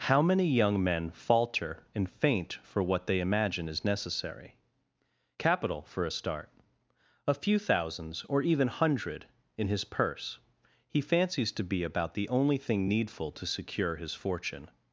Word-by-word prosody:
How 135 +3 +6
many 185 +1 +4
young 105 - +4
men 85 -2 0
falter 120 +5 +1
and 100 -4 -1
faint 115 - +1
for - - -2
what 90 -1 0
they 95 - +2
imagine 90 -3 +1
is 80 - -3
necessary 100 -3 -3 0.8
capital - - +1
for - - -4
a - - -3
start. - - -4 0.8
A 145 - +4
few 205 +9 +2
thousands 80 - -1
or 140 -1 +2
even 145 -6 +3
hundred, 145 -2 0 0.3
in 110 -2 -1
his 100 -1 0
purse, - - -2 0.5
he 150 - 0
fancies 170 -5 +2
to 110 - -3
be 90 0 -1
about 85 0 -2
the 100 0 -2
only 135 +3 +3
thing 110 -8 0
needful 105 -6 -1
to - - -10
secure 85 - -2
his 80 -1 -6
fortune. - - -5
105 Hz, 155 wpm, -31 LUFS, 90-140 Hz, 0.8 s, How